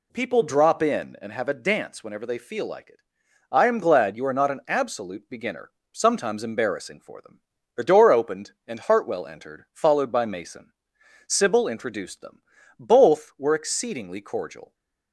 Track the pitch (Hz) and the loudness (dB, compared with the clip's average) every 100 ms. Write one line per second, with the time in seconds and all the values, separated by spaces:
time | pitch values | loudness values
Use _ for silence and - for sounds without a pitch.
0 | _ - 254 247 147 139 160 160 156 110 | _ -8 0 0 2 4 4 4 0 -2
1 | 69 - 104 110 127 135 143 208 104 - | -6 -14 -14 -8 -6 -4 -4 -4 -6 -14
2 | 107 104 117 120 - 220 113 67 _ _ | -14 -12 -8 -10 -10 -10 -10 -12 _ _
3 | _ _ _ _ _ 135 233 233 165 143 | _ _ _ _ _ 2 2 2 4 4
4 | 101 107 135 131 139 135 - 202 247 - | 4 -2 -4 0 -2 -2 -6 -4 -4 -8
5 | 92 104 _ 120 117 76 - _ _ - | -10 -12 _ -10 -10 -10 -18 _ _ 0
6 | 226 240 117 104 117 113 110 78 - 76 | 0 2 -6 -8 -6 -2 -2 -2 -10 -20
7 | - 53 - _ _ _ _ - 120 196 | -20 -20 -20 _ _ _ _ -8 4 6
8 | 220 123 110 95 101 _ - 113 - 220 | 8 6 2 -10 -12 _ -14 -12 0 0
9 | - 92 76 78 78 76 _ - 160 147 | 0 -8 -10 -16 -18 -20 _ 0 2 2
10 | 131 120 117 90 82 - _ _ _ _ | 0 -2 -2 -8 -12 -20 _ _ _ _
11 | _ _ _ - 196 226 196 113 127 104 | _ _ _ 0 2 2 0 -6 -10 -10
12 | 90 - - _ _ _ _ _ 117 247 | -12 -16 -20 _ _ _ _ _ 4 8
13 | 262 - - _ 143 156 - - 240 151 | 8 4 -2 _ -2 -2 -2 -8 -6 -10
14 | 92 98 - 113 78 - - _ _ _ | -10 -12 -8 -8 -8 -14 -20 _ _ _
15 | _ | _